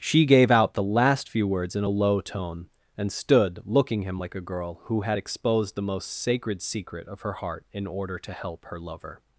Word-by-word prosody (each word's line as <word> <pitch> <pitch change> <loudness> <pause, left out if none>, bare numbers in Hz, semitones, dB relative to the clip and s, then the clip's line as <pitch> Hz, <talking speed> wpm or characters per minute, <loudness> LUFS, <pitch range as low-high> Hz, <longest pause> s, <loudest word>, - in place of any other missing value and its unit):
She 160 +1 +5
gave 130 -3 +8
out 115 -3 +6
the 100 - -1
last 120 +7 +3
few 110 -2 0
words 90 -2 -2
in 100 - -1
a 100 - 0
low 100 0 +2
tone, 90 -4 -8 0.3
and 100 -1 -3
stood 105 - +3
looking 115 -2 +1
him 95 -1 -6
like 90 +1 -9
a 95 -2 -8
girl 90 -1 -7
who 110 -2 -2
had 105 0 -1
exposed 110 0 -1
the 100 0 -3
most 95 -1 -5
sacred 120 -6 -2
secret 110 -5 -5
of - - -13
her - - -5
heart - - -8
in 100 -1 -6
order 95 -1 -6
to - - -12
help 85 -1 -10
her 85 - -11
lover. 80 -1 -12
100 Hz, 215 wpm, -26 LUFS, 95-110 Hz, 0.3 s, gave